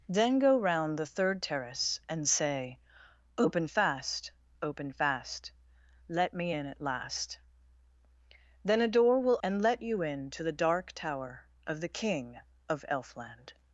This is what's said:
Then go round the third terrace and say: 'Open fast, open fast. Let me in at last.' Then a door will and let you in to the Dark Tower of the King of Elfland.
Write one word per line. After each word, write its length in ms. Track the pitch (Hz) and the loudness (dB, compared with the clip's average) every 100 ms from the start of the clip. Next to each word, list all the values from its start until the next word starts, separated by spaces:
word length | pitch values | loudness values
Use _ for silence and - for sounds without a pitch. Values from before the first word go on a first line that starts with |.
| - | 0
Then 300 | 190 233 262 | 2 4 6
go 180 | 269 262 | 6 4
round 400 | 196 165 156 156 | 4 2 0 -2
the 80 | |
third 380 | 156 - 190 190 | -4 0 0 0
terrace 560 | - 143 123 131 - - - | -2 -4 -4 -4 -4 -4 -6
and 180 | 160 143 | -2 0
say: 520 | - 147 139 127 127 _ - - _ _ - | 2 0 -2 -6 -12 _ -20 -20 _ _ 0
'Open 300 | 330 175 160 | 2 2 0
fast, 640 | - 190 135 - - - - _ - | 2 2 0 -6 -8 -10 -20 _ -8
open 320 | 151 143 143 | -6 -6 -8
fast. 580 | - 147 131 - - - - - - - - - | -2 0 0 -6 -12 -14 -20 -20 -20 -20 -20 -6
Let 240 | 170 180 | 0 0
me 200 | 175 175 | -2 -4
in 160 | 151 139 | -4 -6
at 120 | - | -6
last.' 580 | 143 127 127 - - - _ _ _ _ _ _ _ _ _ - - - | -4 -4 -6 -8 -8 -12 _ _ _ _ _ _ _ _ _ -20 -20 -8
Then 180 | 190 220 | 0 2
a 60 | 233 | 4
door 320 | 233 240 254 | 6 6 6
will 200 | 254 247 | 4 2
and 200 | 190 202 | 2 2
let 200 | 214 247 | 2 2
you 200 | 226 214 | -2 -2
in 280 | 156 143 135 | 0 -2 -8
to 120 | - | -4
the 80 | 160 | -4
Dark 400 | 151 165 175 185 | 2 2 2 -2
Tower 540 | - 160 139 127 127 - _ - | -8 -6 -4 -8 -12 -20 _ -8
of 140 | 156 | -6
the 80 | 170 | -6
King 500 | - 220 160 120 123 - _ - | -4 -2 -2 -4 -14 -20 _ -6
of 160 | 147 - | -6 -2
Elfland. 640 | 139 - - 117 117 127 - _ | -4 -4 -14 -14 -16 -20 -20 _